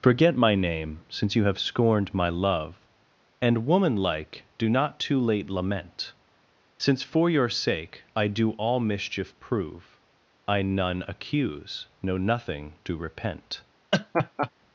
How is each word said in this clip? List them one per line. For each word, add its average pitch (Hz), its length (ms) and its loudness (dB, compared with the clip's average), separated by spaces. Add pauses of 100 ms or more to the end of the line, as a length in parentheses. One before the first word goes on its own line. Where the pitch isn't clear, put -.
Forget 135 340 4
my 117 200 6
name, 82 540 -2
since - 260 -4
you 113 80 4
have 101 160 2
scorned 110 520 2
my 90 160 0
love, 87 520 0 (600)
And 120 280 2
woman 170 280 4
like 85 500 -2 (120)
do 113 100 0
not 131 320 0
too 139 200 0
late 110 280 0
lament; 95 680 -4 (680)
Since 135 240 0
for 165 260 2
your 139 200 2
sake 85 520 -4 (140)
I 107 120 2
do 107 260 2
all 120 260 -2
mischief 101 600 -4
prove, - 600 -6 (480)
I 101 160 2
none 92 440 0
accuse - 760 -6 (160)
no 95 160 0
nothing 92 680 -2
do 87 100 -4
repent. - 680 -8 (1120)